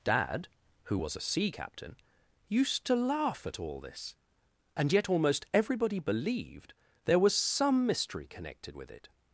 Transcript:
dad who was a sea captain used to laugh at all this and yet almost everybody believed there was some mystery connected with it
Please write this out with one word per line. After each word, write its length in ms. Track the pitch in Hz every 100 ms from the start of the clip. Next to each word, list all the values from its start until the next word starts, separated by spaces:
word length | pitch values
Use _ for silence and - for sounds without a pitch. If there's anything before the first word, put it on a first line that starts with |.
dad 440 | - 117 67 - - _ _ _
who 140 | - 98
was 200 | 78 -
a 100 | -
sea 260 | - 202
captain 460 | - - - - 120 _ _ _ _ _
used 380 | 220 269 - -
to 100 | 247
laugh 500 | 247 302 294 - -
at 140 | -
all 200 | 82 69
this 360 | 67 - - - _ _ _ _ _ -
and 180 | 143
yet 160 | 196 208
almost 360 | 175 147 143 -
everybody 480 | 202 214 247 226 196
believed 760 | 139 110 170 247 - 73 - - _ _ -
there 140 | 175
was 140 | 202
some 520 | - - - 277 262 247
mystery 420 | - - 82 69
connected 500 | - 78 - -
with 160 | 71 62
it 180 | 58 - _ _